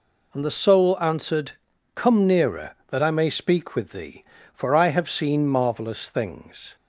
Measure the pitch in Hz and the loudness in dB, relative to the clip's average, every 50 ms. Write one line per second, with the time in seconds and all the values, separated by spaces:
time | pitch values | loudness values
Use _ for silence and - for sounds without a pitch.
0 | _ _ _ _ _ _ _ 139 143 151 - - - 202 196 190 185 180 185 - | _ _ _ _ _ _ _ -6 -6 -6 -6 0 4 6 6 6 6 2 0 0
1 | 170 160 160 151 - - 160 151 143 - - _ _ _ _ _ _ _ _ - | 0 -2 -2 -4 -4 -4 -4 -4 -4 -6 -16 _ _ _ _ _ _ _ _ 0
2 | - 247 240 214 196 185 185 175 156 117 85 76 76 - - _ _ _ - 131 | 2 4 4 4 4 4 4 4 2 2 0 -6 -12 -14 -16 _ _ _ -4 -2
3 | 147 160 156 156 160 156 - - - - 175 170 - - - 123 101 - - 98 | 0 0 0 0 -2 -2 -2 -4 0 0 0 0 0 -4 -6 -6 -6 -6 -12 -14
4 | 80 71 - - _ _ _ - - _ _ _ - 123 143 156 175 175 135 180 | -14 -14 -16 -20 _ _ _ -20 -20 _ _ _ -2 2 2 4 2 4 2 -2
5 | 160 - - - 160 143 147 147 147 143 135 127 127 120 113 - 113 110 107 - | -4 -4 -6 -4 -2 0 0 0 0 0 0 0 0 0 -2 -4 -8 -10 -8 -10
6 | - - _ 131 113 90 71 - - - - - - - - _ _ | -12 -8 _ -6 -4 -4 -8 -14 -18 -20 -20 -20 -20 -20 -20 _ _